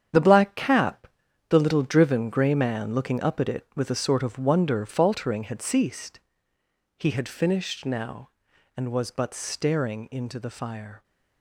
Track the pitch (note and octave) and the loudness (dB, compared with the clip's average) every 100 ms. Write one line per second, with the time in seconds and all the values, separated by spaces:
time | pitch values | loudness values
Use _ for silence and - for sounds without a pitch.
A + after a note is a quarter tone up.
0 | _ D#3+ E3+ G3 G3+ - - C4 A#2+ - | _ 4 8 6 6 -2 0 2 2 -4
1 | - _ _ _ _ D#3+ D3+ D#3 C3 D#3 | -20 _ _ _ _ 2 4 0 4 4
2 | D#3 B2 A2+ C3+ C3+ C#3+ B2 A2 G#2+ A#2+ | 4 2 -2 0 2 2 0 -2 -4 -4
3 | C3+ B2+ D3+ - C3 B2 _ - C3 C3 | -2 -2 -2 0 -4 -4 _ -6 -4 -2
4 | - C3 B2+ C3+ C3 E3+ E3+ A2 G#2 - | 0 0 0 -2 2 2 2 -2 -2 2
5 | F3 G#3+ - G#2+ G#2+ A#2 - C4 F3 - | 2 2 -4 -4 -6 -8 -2 0 0 -4
6 | - - _ _ _ _ _ _ _ _ | -16 -20 _ _ _ _ _ _ _ _
7 | D#3+ A#2 A#2+ - E3+ F#3+ - - C3+ A#2+ | -4 -2 -8 -2 0 0 -4 -8 -6 -6
8 | A2+ A#2 C3 _ _ _ _ - B2 B2 | -6 -12 -18 _ _ _ _ -8 -4 -2
9 | A#2+ - B2 - - - D3 D#3+ B2 A2 | -4 -4 -6 -6 -10 -4 -2 0 -2 -6
10 | A#2 C3 A#2+ B2 A#2 - A#2 A2+ G#2 G#2 | -10 -8 -8 -8 -10 -8 -10 -10 -14 -18
11 | _ _ _ _ | _ _ _ _